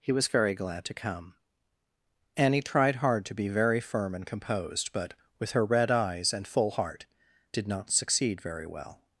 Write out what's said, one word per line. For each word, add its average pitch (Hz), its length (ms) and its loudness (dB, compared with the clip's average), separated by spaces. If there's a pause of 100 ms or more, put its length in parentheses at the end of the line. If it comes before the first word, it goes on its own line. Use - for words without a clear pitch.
He - 100 -2
was 131 160 2
very 107 280 2
glad 90 300 -6
to - 80 -10
come. 87 420 -8 (1000)
Annie 139 260 4
tried 135 360 4
hard 120 300 2
to 98 80 -8
be 104 120 -2
very 110 320 4
firm 101 360 -4
and 92 100 -8
composed, 95 680 -4
but, 90 220 -6 (240)
with 110 140 -6
her 120 120 4
red 117 280 4
eyes 92 420 0
and 101 140 -6
full 107 240 2
heart, 82 340 -4 (460)
did 104 160 -2
not 101 240 -4
succeed - 500 0
very 82 240 -8
well. 80 360 -12 (180)